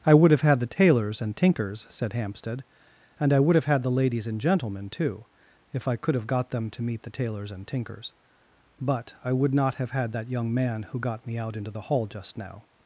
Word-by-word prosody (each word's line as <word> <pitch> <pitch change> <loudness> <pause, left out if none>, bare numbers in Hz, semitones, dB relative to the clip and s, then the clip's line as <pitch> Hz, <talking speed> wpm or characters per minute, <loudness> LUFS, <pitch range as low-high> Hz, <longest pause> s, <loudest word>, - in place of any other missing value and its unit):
"I 155 - +9
would 165 +2 +9
have 150 -4 +6
had 145 -4 +6
the 120 - -2
tailors 120 - +4
and 105 -2 -4
tinkers," 110 - +1
said 115 -4 -5
Hampstead, 115 +2 -5 0.6
"and 145 -1 +3
I 140 - +6
would 150 +6 +6
have 160 -5 +4
had 145 -3 +3
the 130 - 0
ladies 125 -3 +1
and 110 -2 -5
gentlemen, 110 - 0
too, - - -4 0.5
if 130 -2 -5
I 125 - +2
could 155 +6 -1
have 120 -4 -3
got 125 +1 -1
them 115 -3 -4
to 115 - -10
meet 115 -1 -4
the 120 - -12
tailors 110 -4 -5
and 95 0 -12
tinkers; 115 -3 -7 0.7
but 130 -3 -2
I 125 - -3
would 135 +2 +2
not 135 -2 +2
have 125 -3 -5
had 130 -3 -2
that 120 +1 -6
young 120 -2 -2
man 120 -3 -1
who 130 - -6
got 115 -2 -5
me 115 0 -5
out 110 -1 -5
into 110 0 -7
the 110 0 -9
hall 125 -1 -1
just 100 -1 -11
now." - - -12
120 Hz, 235 wpm, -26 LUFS, 110-135 Hz, 0.7 s, I